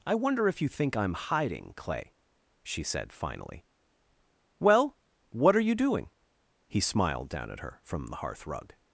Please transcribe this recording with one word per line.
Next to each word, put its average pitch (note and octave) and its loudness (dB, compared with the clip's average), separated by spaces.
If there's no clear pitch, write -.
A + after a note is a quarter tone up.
"I G3 0
wonder A#3+ 2
if F3+ 0
you D3+ 2
think C3+ 0
I'm G2 2
hiding, F2 -2
Clay," - -6
she - -6
said, A1 -6
finally. - -8
"Well, A3 4
what D3+ 6
are A3+ 6
you A3+ 2
doing?" A#3+ 0
He - 0
smiled D2+ 0
down A#1 -6
at G1+ -10
her - -12
from C#2 -6
the A#1 -10
hearth - -8
rug. D2 -10